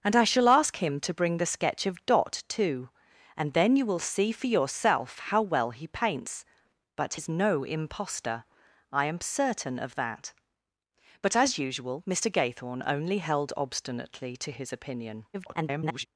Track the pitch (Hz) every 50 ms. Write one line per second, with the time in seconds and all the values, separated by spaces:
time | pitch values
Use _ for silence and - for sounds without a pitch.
0 | - 208 208 240 226 - - 254 247 240 254 294 302 - - - 185 151 143 143
1 | - - 170 - 175 170 170 170 175 165 - - - 127 - - - 196 180 -
2 | _ - - - - - - - - _ - - 208 170 139 123 127 - _ _
3 | _ _ _ _ - - - - 151 147 139 170 180 226 269 277 269 214 185 170
4 | - - - - 202 220 220 - - 254 233 175 135 - - - - 226 170 127
5 | 123 - - - - - 202 220 220 190 160 135 117 120 117 123 156 - - -
6 | - 214 160 - - - - - - _ _ _ _ _ _ _ _ _ _ -
7 | 143 - - - - - 160 165 196 214 180 139 135 - 160 156 156 147 - -
8 | - - - - - 117 113 113 - _ _ _ _ _ _ _ _ _ - 143
9 | 143 151 160 175 - - - - 277 262 220 - - 135 127 - - 127 - -
10 | 127 117 107 - - - _ _ _ _ _ _ _ _ _ _ _ _ _ _
11 | _ _ - _ - 196 - 233 262 262 - - 139 131 127 - 123 127 127 156
12 | - 190 185 - - 226 - 185 139 120 - - 127 123 123 127 - - 143 143
13 | 156 175 196 208 160 156 151 147 147 139 - - 143 131 - - _ - 123 120
14 | 127 - - - 131 123 123 - - 151 135 - 135 - 131 123 - - 127 120
15 | 117 110 107 110 110 _ - 196 180 - - - 160 147 139 151 160 - 120 131
16 | - _ _